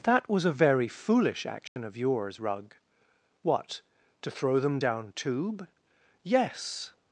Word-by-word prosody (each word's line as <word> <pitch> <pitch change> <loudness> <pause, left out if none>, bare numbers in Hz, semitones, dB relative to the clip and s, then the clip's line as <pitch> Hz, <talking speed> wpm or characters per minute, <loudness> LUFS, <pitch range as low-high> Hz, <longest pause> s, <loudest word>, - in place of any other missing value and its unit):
That 245 +2 +5
was 195 -5 +2
a 180 - +5
very 135 -5 +5
foolish 225 - +2
action 125 - -9
of 110 -3 -11
yours, 120 -5 -2
Rug." 105 -1 -5 0.7
"What, - - -1 0.4
to - - -6
throw 135 -1 +1
them 140 0 +1
down 115 -6 -1
Tube?" 185 - -3 0.6
"Yes. 260 - 0
135 Hz, 135 wpm, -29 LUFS, -, 0.7 s, That